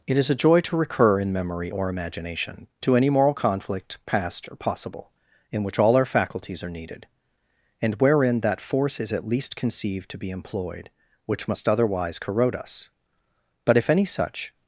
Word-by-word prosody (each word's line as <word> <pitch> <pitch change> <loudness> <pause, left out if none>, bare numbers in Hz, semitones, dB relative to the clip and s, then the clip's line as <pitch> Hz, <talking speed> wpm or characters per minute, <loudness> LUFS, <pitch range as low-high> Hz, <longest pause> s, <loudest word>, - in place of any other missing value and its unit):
It 135 - 0
is 140 +1 +3
a - - +2
joy 160 +7 +6
to 165 0 -3
recur 115 -10 +3
in 100 -1 -2
memory 90 -2 -4
or 95 0 -4
imagination, 85 -2 -6
to 130 - +4
any 130 +3 +4
moral 140 +1 +4
conflict, 95 -3 -4
past - - -2
or - - -16
possible, - - -4 0.4
in 105 -1 -3
which 100 - -5
all 110 +4 +6
our 130 - +5
faculties - - -2
are 85 - -8
needed, 80 -1 -13 0.7
and 110 -2 0
wherein 135 -3 +3
that 110 -1 -1
force 140 -1 0
is 110 - -1
at - - -4
least 120 +5 -1
conceived 100 -5 +1
to - - -9
be 95 - -8
employed 95 0 -9 0.3
which - - -4
must - - 0
otherwise 100 -7 +1
corrode 120 +5 0
us. - - -3 0.8
But 120 0 +6
if 120 +5 +3
any 195 +6 +4
such 445 - 0
110 Hz, 180 wpm, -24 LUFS, 95-135 Hz, 0.8 s, joy